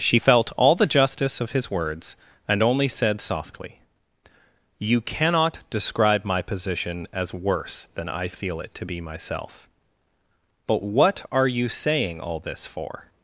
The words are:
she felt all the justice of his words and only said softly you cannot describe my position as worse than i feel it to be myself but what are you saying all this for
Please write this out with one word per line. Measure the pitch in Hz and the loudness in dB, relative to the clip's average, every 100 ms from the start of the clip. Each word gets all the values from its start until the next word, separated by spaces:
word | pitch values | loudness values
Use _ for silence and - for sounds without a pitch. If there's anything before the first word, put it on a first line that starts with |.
she | - 120 | 4 4
felt | - 123 113 - | 6 4 2 2
all | 131 | 4
the | 175 196 | 4 2
justice | 143 135 - 135 - | 4 2 0 -2 -2
of | 117 | -2
his | 135 - | -2 -2
words | 95 80 78 - - _ _ - | -2 -2 -4 -8 -10 _ _ -2
and | 101 | 2
only | 113 131 139 | 4 4 0
said | - 110 104 | 0 0 0
softly | - 82 - - - - _ _ _ _ _ _ _ _ _ _ | -2 -4 -6 -14 -16 -16 _ _ _ _ _ _ _ _ _ _
you | 107 120 | 2 2
cannot | - - 160 170 160 - - | 0 0 2 2 0 -2 -6
describe | 110 - - 107 104 | -2 -2 4 4 4
my | 101 92 | 2 -2
position | - 98 95 87 90 87 82 | -2 -4 -2 -4 -4 -6 -6
as | 95 90 | -4 -4
worse | 90 95 87 - - - | -2 0 0 0 -4 -4
than | - 85 | -8 -6
i | 85 92 | -4 -6
feel | - 95 82 | -6 -6 -6
it | 78 | -8
to | - | -10
be | 90 87 | -8 -6
myself | 82 80 - 82 76 - _ _ _ _ _ _ _ _ _ _ - | -8 -8 -6 -6 -8 -16 _ _ _ _ _ _ _ _ _ _ 0
but | 110 | 0
what | 101 110 175 - - | 2 4 4 4 -2
are | 131 131 | 2 2
you | 123 120 | 2 -2
saying | - 151 151 98 82 | 0 0 0 -2 -4
all | 85 82 | -6 -4
this | 76 71 - | -6 -8 -8
for | - 76 - - _ | -8 -8 -10 -18 _